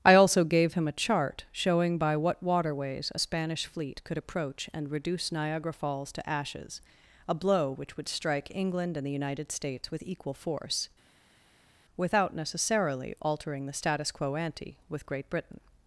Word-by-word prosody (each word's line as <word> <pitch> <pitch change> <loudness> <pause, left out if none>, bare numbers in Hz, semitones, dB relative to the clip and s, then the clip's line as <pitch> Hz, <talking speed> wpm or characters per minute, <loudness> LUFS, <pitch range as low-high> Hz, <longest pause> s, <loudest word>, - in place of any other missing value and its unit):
I 185 - +13
also 190 -1 +10
gave 165 0 +5
him 170 -3 +1
a 150 - -4
chart 220 -3 +1
showing 170 -2 +3
by 155 -1 +3
what 170 +4 +1
waterways 150 -7 0
a - - -5
Spanish 160 -2 0
fleet 150 -6 -7
could 165 - -5
approach 155 -3 -4
and 150 -2 -5
reduce 170 +4 -2
Niagara 160 +1 -2
Falls 140 -1 -4
to - - -8
ashes 145 -3 -4 0.5
a - - +1
blow 175 -4 +3
which 135 - -9
would 150 - -7
strike 145 -3 0
England 180 -3 -1
and 140 - -4
the 140 - -3
United 140 +1 -4
States 135 -4 -4
with 160 - -6
equal 175 -7 -7
force, - - -2 1.1
without 180 +1 +3
necessarily 160 - +1
altering 150 -2 -3
the 140 - -8
status 150 -1 +1
quo 145 -2 -3
ante 160 -1 -5
with 150 -2 -7
Great 140 -1 -6
Britain. - - -5
155 Hz, 165 wpm, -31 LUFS, 145-175 Hz, 1.1 s, I